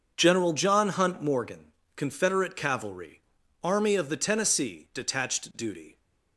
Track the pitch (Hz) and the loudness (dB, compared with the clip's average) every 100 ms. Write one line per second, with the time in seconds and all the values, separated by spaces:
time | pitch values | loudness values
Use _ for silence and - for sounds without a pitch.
0 | _ - 170 185 175 147 185 202 208 180 | _ 2 4 6 2 2 4 4 4 2
1 | 185 175 147 131 107 85 76 _ _ - | 0 0 -2 -2 -2 -10 -18 _ _ -8
2 | - - 185 190 180 - 147 123 107 92 | -6 0 2 2 -2 -2 -2 -2 -4 -10
3 | 80 - _ _ _ _ 170 202 214 196 | -14 -18 _ _ _ _ 0 2 2 2
4 | 143 151 - 220 208 - 127 82 - - | 0 -2 0 0 0 0 -2 -6 -12 -8
5 | 117 135 127 - - - 113 85 78 _ | -4 -4 -2 -4 -8 -8 -8 -8 -16 _
6 | _ _ _ | _ _ _